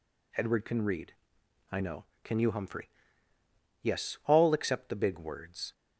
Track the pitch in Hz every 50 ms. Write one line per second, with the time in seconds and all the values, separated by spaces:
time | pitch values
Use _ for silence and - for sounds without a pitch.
0 | _ _ _ _ _ _ - - 113 113 117 110 - - 120 117 107 104 95 80
1 | - - - _ _ _ _ _ _ _ _ _ _ _ - 98 95 90 78 76
2 | - _ _ _ _ - 117 110 117 113 101 104 98 90 - - - _ _ _
3 | _ _ _ _ _ _ _ _ _ _ _ _ _ _ _ _ - 113 95 -
4 | - - - - _ - 151 160 170 165 151 147 - - 131 - - _ 113 101
5 | 104 101 90 85 82 78 71 71 82 85 87 - - - _ _ _ _ _